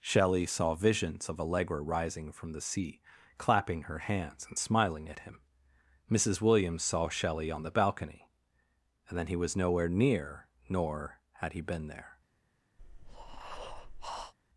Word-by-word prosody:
Shelley 90 -2 +4
saw 80 0 +1
visions 100 -2 +1
of - - -6
Allegra 85 0 -1
rising 80 0 -3
from 80 +2 -11
the 75 - -9
sea, - - -4 0.4
clapping 80 -4 +2
her 75 +2 -8
hands 85 -4 -4
and - - -10
smiling 90 -9 +2
at 75 - -12
him. - - -18 0.7
Missus 105 -3 +3
Williams 95 -7 +5
saw - - +2
Shelley 80 0 -1
on 80 -1 -6
the 80 - -7
balcony, - - 0 0.8
and 90 - -5
then 85 - -3
he 95 - -3
was 85 +2 -1
nowhere 90 -2 +2
near, 120 +10 +2 0.2
nor 75 -5 -3
had - - -6
he - - -6
been 80 -3 -6
there. 75 - -15
85 Hz, 140 wpm, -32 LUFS, 80-95 Hz, 0.8 s, Williams